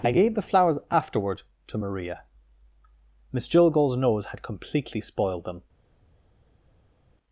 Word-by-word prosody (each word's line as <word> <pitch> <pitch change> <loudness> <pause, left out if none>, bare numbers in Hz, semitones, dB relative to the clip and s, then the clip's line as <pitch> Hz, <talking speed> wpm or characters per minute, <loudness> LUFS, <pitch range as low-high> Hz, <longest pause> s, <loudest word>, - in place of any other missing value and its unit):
I 120 - +3
gave 205 - +4
the 210 - -1
flowers 175 -6 +4
afterward 110 - 0 0.3
to 110 - -6
Maria; 95 -4 -6 1.1
Miss 125 - -2
Jillgall's 155 -6 +5
nose 115 -5 +1
had - - -12
completely 115 +3 -5
spoiled 95 -4 -3
them. 90 0 -10
120 Hz, 115 wpm, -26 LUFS, 100-160 Hz, 1.1 s, Jillgall's